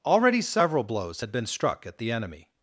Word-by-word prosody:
Already 230 - +5
several 170 -6 +2
blows 95 -7 -6
had 115 - -6
been 120 0 -3
struck - - -2
at - - -14
the 115 - -4
enemy. 105 -10 -6
115 Hz, 205 wpm, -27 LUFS, 105-170 Hz, -, Already